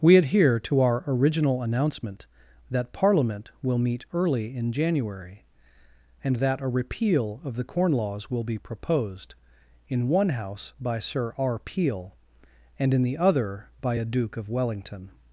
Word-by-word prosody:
We 175 Hz, +3 st, +11 dB
adhere 155 Hz, -, +6 dB
to 135 Hz, +3 st, +2 dB
our 120 Hz, -1 st, +3 dB
original 140 Hz, 0 st, +2 dB
announcement 120 Hz, -3 st, -2 dB, 0.5 s
that 125 Hz, -1 st, -1 dB
Parliament 125 Hz, -, +2 dB
will 130 Hz, -3 st, 0 dB
meet 120 Hz, 0 st, -1 dB
early 135 Hz, -10 st, 0 dB
in 120 Hz, -1 st, -2 dB
January, 110 Hz, -, -2 dB, 0.8 s
and 130 Hz, -2 st, +1 dB
that 135 Hz, +2 st, +1 dB
a 135 Hz, -, -4 dB
repeal 125 Hz, -, 0 dB
of 130 Hz, -5 st, -5 dB
the 125 Hz, -, -2 dB
Corn 175 Hz, +6 st, +1 dB
Laws 105 Hz, -5 st, -2 dB
will 120 Hz, -2 st, -1 dB
be 115 Hz, -1 st, -3 dB
proposed 110 Hz, -, -4 dB, 0.5 s
in 125 Hz, 0 st, -1 dB
one 190 Hz, +5 st, +4 dB
House 100 Hz, -, -6 dB
by 120 Hz, -2 st, -2 dB
Sir 115 Hz, +1 st, -3 dB
R. 130 Hz, -4 st, -1 dB
Peel, 115 Hz, -, -3 dB, 0.6 s
and 135 Hz, 0 st, +3 dB
in 130 Hz, -, +4 dB
the 125 Hz, +1 st, 0 dB
other 125 Hz, -, +1 dB
by 125 Hz, -3 st, -1 dB
a 115 Hz, -1 st, -1 dB
Duke 115 Hz, -2 st, -2 dB
of 110 Hz, -2 st, -7 dB
Wellington. 105 Hz, -6 st, -4 dB
125 Hz, 155 wpm, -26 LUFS, 115-140 Hz, 0.8 s, We